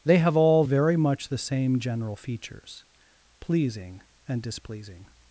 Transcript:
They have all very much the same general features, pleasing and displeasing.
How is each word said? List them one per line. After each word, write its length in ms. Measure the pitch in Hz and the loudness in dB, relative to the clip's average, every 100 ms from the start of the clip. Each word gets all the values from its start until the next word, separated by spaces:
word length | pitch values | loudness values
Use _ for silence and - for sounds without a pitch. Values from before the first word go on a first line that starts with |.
They 140 | 147 175 | 4 4
have 180 | 165 | 4
all 280 | 156 160 160 | 4 6 6
very 360 | 143 139 156 170 | 4 2 2 2
much 320 | 151 139 - | 2 0 -4
the 100 | 123 | -8
same 400 | - 135 131 127 | -4 -2 0 0
general 360 | 120 117 110 | -2 -6 -6
features, 680 | 101 - 117 - - - - _ _ _ _ _ _ | -8 -10 -10 -12 -20 -20 -20 _ _ _ _ _ _
pleasing 640 | - 170 139 107 92 92 _ _ - | -4 0 -2 -4 -14 -18 _ _ -8
and 140 | 123 | -6
displeasing. 680 | 117 - - 107 104 87 - _ _ | -6 -12 -12 -14 -14 -20 -20 _ _